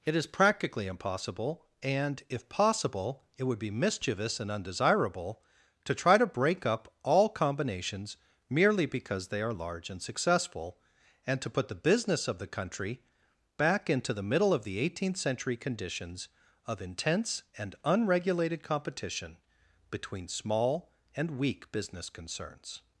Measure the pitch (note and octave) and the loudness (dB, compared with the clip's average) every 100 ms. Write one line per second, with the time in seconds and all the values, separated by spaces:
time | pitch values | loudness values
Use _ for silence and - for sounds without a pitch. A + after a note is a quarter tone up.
0 | - D#3+ D3 - G3 G#3 D#3+ A#2+ G2 F2+ | 2 0 -2 4 6 6 -4 -4 -6 -4
1 | G2 F#2+ - G2 A#2 E3 _ _ C3+ C#3 | -4 -4 -6 -4 -4 -6 _ _ -2 0
2 | C#3+ C#3 - B2 - - G#3+ A3+ - G2+ | -2 -4 -6 -8 -4 4 4 4 -2 -2
3 | G2 C#3 _ - C3 A2 G#2+ G#2+ G3 - | -4 -6 _ -4 -2 -2 -2 0 0 0
4 | - F#2+ A2 - G#2 G#2 F#2 F2+ C3+ G#3 | -2 -2 -2 -2 -4 -4 -6 2 4 4
5 | A2+ F#2 F2 A2 _ _ _ _ - - | 2 -2 -8 -10 _ _ _ _ -2 2
6 | F3 G#3 A3+ - C#3 F#3 A#2+ A2 - _ | 6 6 6 4 2 2 0 0 -4 _
7 | C#3 E3 G#3+ - D3 C#3 C3+ F#2 - G2 | 4 6 6 4 0 2 -2 -2 -6 -6
8 | G#2 - _ _ _ C#3 G3+ G#3 D3 B2+ | -10 -14 _ _ _ 4 4 4 0 -2
9 | - F#2+ F#2 G#2 F#2+ E2+ E2+ E2+ E2 F#2 | -2 -4 -2 -2 -2 -2 -6 -6 -10 -10
10 | - - - F3 - E2+ E2 - _ _ | -8 -2 2 2 2 -8 -10 -12 _ _
11 | _ _ - C3 B2 - - F#2 D3 A#3 | _ _ -4 -2 0 -2 -2 0 4 4
12 | A3+ E3 - F#2+ G2 - F#2 - G2 B2 | 2 0 -2 -6 -6 -6 -6 -4 -6 -6
13 | _ _ _ _ _ - D3+ G3+ - C3+ | _ _ _ _ _ 0 2 2 2 0
14 | - G#2 G2 D3 G3+ D#3 G2+ F#2+ D#3+ E3+ | 0 -4 0 2 4 2 0 -2 -2 -2
15 | F#3+ F#3 C#3+ B2+ - A#2+ C#3+ A2+ F2+ - | -4 -2 -4 -2 -4 -4 -4 -4 -6 -6
16 | F2 F2+ - _ _ _ - A2 F#2 F2+ | -10 -12 -14 _ _ _ -8 -6 -6 -2
17 | D#3 F3+ A3+ - _ - G#2 - C#3+ G3 | 0 0 0 -6 _ -10 -10 -4 2 2
18 | A3 F3+ F3+ F3 E3 E3 - D3+ D#3 - | 4 2 2 0 0 -2 -2 -2 -2 -6
19 | F#2 - E2+ E2 _ _ _ _ _ G#2 | -6 -6 -8 -16 _ _ _ _ _ -8
20 | - G2 F2 - G#2+ A2 A#2+ D#3+ - _ | -6 -8 -8 -8 0 2 2 0 -6 _
21 | _ - E3 C3 C3+ - - A2 - F2+ | _ -6 -4 0 -2 -2 -6 -6 -6 -10
22 | - - E2 - D#2 - - - _ _ | -12 -12 -12 -10 -10 -14 -16 -16 _ _